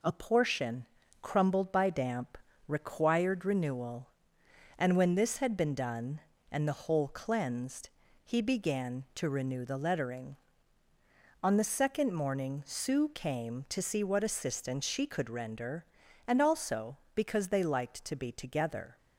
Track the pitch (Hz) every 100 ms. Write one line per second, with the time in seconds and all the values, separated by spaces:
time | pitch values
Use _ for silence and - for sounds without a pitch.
0 | 160 - - 233 247 - 120 123 - _
1 | _ _ - 208 190 190 190 190 190 156
2 | 127 123 123 - - _ - 151 - -
3 | 156 165 180 190 180 202 156 127 120 120
4 | - _ _ _ _ - - - 180 180
5 | 180 180 233 - 262 196 151 135 123 117
6 | 123 151 - _ _ 147 151 139 - 160
7 | 139 - - 226 143 120 127 - - _
8 | _ _ - 240 220 254 170 135 123 127
9 | 131 - 160 139 131 127 123 135 160 180
10 | 127 127 135 143 _ _ _ _ _ _
11 | _ _ - _ 185 202 214 - 269 269
12 | 269 175 139 135 135 143 - - - 277
13 | 302 302 160 127 117 120 139 - 185 208
14 | 196 202 220 - 131 - - 131 - -
15 | 285 - 117 120 113 110 120 160 - _
16 | - - - 247 294 320 - - 233 -
17 | _ - 214 214 185 202 170 135 120 -
18 | - 143 123 - 127 151 156 107 104 -
19 | _